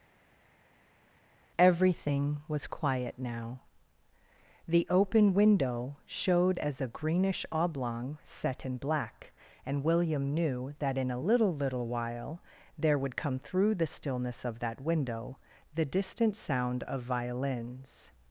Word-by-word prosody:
Everything 165 -5 +4
was 150 -2 -1
quiet 130 -5 -2
now. 120 -1 -6 1.1
The 170 +1 +3
open 200 +1 +5
window 140 - +3
showed 180 0 +2
as 145 -1 -2
a 130 - -1
greenish 170 +9 0
oblong 140 -5 -2
set 135 - -1
in 130 -1 -4
black, 145 +3 -3 0.3
and 140 +1 -2
William 155 -4 +2
knew 140 -4 -1
that 135 -2 -1
in 130 -1 0
a 125 - -3
little 210 - +3
little 130 -4 -2
while 120 +6 -5 0.4
there 150 -3 +3
would 135 -2 -4
come 130 -3 -1
through 190 +10 +1
the 165 -4 +1
stillness 125 -4 -4
of 115 -1 -5
that 115 +1 -4
window 135 -5 -2 0.4
the 160 0 +1
distant 200 - +1
sound 125 - -1
of 135 - -5
violins. 125 +1 -4
140 Hz, 125 wpm, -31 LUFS, 125-170 Hz, 1.1 s, open